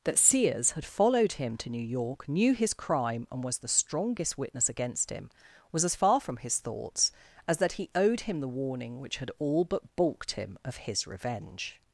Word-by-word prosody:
That - - -2
Sears 215 - +7
had 155 - -9
followed 220 -2 +4
him 120 -6 -6
to - - -8
New 120 -1 -6
York, 125 +2 -5
knew 210 - +4
his 225 -3 +1
crime, 120 -8 -2
and 130 0 -7
was 125 -1 -2
the 120 - -15
strongest 170 - +1
witness 135 -3 +1
against 125 -1 -2
him, - - -11 0.4
was 165 0 +3
as 175 - +1
far 195 +8 +5
from 125 - -8
his 120 +1 0
thoughts - - +1 0.3
as 165 -2 +1
that 180 -2 +2
he 195 -4 -8
owed 210 +6 +3
him 205 -9 -5
the 135 - -5
warning 125 -1 -6
which 135 - -6
had 130 - -8
all 150 +3 +2
but 195 +3 -6
balked 170 -6 0
him - - -9
of - - -10
his - - 0
revenge. - - -8
145 Hz, 200 wpm, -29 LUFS, 125-190 Hz, 0.4 s, Sears